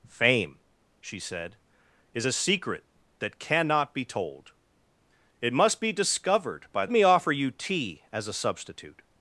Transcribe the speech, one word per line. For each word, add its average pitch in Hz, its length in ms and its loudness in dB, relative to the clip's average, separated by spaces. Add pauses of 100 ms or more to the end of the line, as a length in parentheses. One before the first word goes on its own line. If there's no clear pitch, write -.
"Fame," 117 520 2 (400)
she - 200 -12
said, 87 380 -8 (560)
"is 117 140 -2
a 127 80 2
secret 180 520 -2 (340)
that 107 200 -6
cannot 151 540 0
be 131 120 -6
told. 76 480 -8 (880)
It 120 120 -2
must 196 280 4
be 220 120 -2
discovered 180 800 -2
by 98 180 0
me 226 120 4
offer 180 300 6
you 139 180 0
tea 127 520 -6 (100)
as 107 140 -6
a 104 60 -8
substitute." - 720 -6 (180)